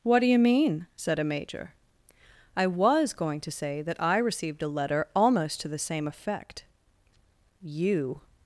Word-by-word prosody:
"What 240 +1 +6
do 250 - +2
you 250 -1 +6
mean?" 240 - +4
said 160 -2 -2
a - - +1
major. 150 -1 -6 0.8
"I 185 +1 +2
was 225 - +3
going 155 -3 -4
to 160 - -9
say 145 0 -5
that 170 +2 -6
I 170 +4 +3
received 165 -9 -2
a - - -2
letter 145 +1 -2
almost 200 - +3
to - - -7
the 155 0 -7
same 150 0 -3
effect." 205 +7 -8 1.0
"You?" 160 -4 -2
165 Hz, 165 wpm, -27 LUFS, 150-215 Hz, 1.0 s, What